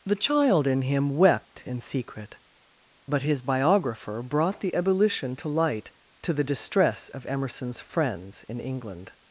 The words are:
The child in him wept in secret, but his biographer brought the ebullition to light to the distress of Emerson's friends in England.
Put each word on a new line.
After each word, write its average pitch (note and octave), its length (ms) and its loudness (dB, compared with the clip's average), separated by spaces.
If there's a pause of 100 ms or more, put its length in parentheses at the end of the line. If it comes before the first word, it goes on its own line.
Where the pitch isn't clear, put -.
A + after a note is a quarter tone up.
The G3 120 0
child B3+ 500 4
in C3+ 160 4
him C#3 340 0
wept D3 520 4
in B2 120 -4
secret, - 580 -8 (680)
but C#3 140 0
his C#3 220 0
biographer C3 800 2
brought D3+ 380 0
the F#3+ 120 -2
ebullition F#3 640 0
to - 100 -8
light D3 440 -2 (320)
to F3 100 -2
the C#3+ 100 0
distress C#3 680 0
of - 180 -10
Emerson's C3+ 540 -4
friends G2 680 -4
in A#2 100 -6
England. A2 520 -8 (200)